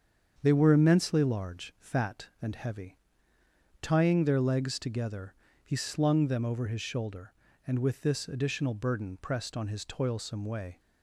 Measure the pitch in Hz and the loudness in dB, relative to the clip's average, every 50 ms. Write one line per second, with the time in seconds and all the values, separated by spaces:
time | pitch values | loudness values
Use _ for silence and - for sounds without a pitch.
0 | _ _ _ _ _ _ _ _ - 143 147 143 151 156 151 151 151 160 170 180 | _ _ _ _ _ _ _ _ 4 4 6 8 8 8 8 8 8 8 6 6
1 | - - - 156 147 131 113 104 95 90 87 87 - - _ _ _ - - 135 | 4 2 2 2 2 2 0 -2 -4 -8 -10 -12 -16 -18 _ _ _ -4 -2 -2
2 | 113 98 95 - - - _ _ - 113 101 - - 123 101 101 92 92 - _ | -2 -2 -6 -14 -20 -20 _ _ -8 -8 -8 -6 -8 -8 -8 -8 -14 -16 -18 _
3 | _ _ _ _ _ _ _ _ _ _ _ _ _ _ _ _ - - 160 160 | _ _ _ _ _ _ _ _ _ _ _ _ _ _ _ _ -2 2 4 4
4 | 165 170 175 175 160 143 139 135 127 131 131 131 131 131 - - - 127 110 120 | 6 6 4 4 4 4 4 4 2 2 2 0 -2 -2 -6 -6 -6 -6 -4 -4
5 | 117 110 104 98 95 98 _ _ _ _ _ _ _ _ 147 127 - - - - | -4 -4 -6 -8 -10 -12 _ _ _ _ _ _ _ _ -6 -4 -4 -6 -2 0
6 | 151 151 151 156 151 131 131 117 117 117 120 117 123 107 117 110 - - - 123 | 2 4 4 4 2 2 0 -2 -2 -2 -2 -4 -4 -4 -4 -6 -6 -6 -6 -6
7 | 110 110 101 90 92 - _ _ _ _ _ _ _ - 127 123 123 135 123 - | -6 -6 -10 -12 -16 -18 _ _ _ _ _ _ _ -4 -2 0 0 0 -2 0
8 | - 147 139 - - - - 123 139 139 - - 151 131 113 104 127 127 123 107 | -2 -2 -2 -2 -4 -8 -4 -4 -4 -4 -2 -2 -2 -2 -2 -2 -2 -2 -2 -2
9 | 107 95 95 - - - 139 120 - - - 120 110 101 104 101 - - - - | -4 -8 -10 -12 -8 -6 -6 -6 -6 -8 -8 -6 -6 -6 -6 -8 -10 -12 -6 -4
10 | 135 127 117 107 - - - 104 101 107 113 110 95 90 87 _ _ _ _ _ | -2 -2 -2 -4 -6 -8 -8 -8 -6 -6 -6 -8 -8 -10 -14 _ _ _ _ _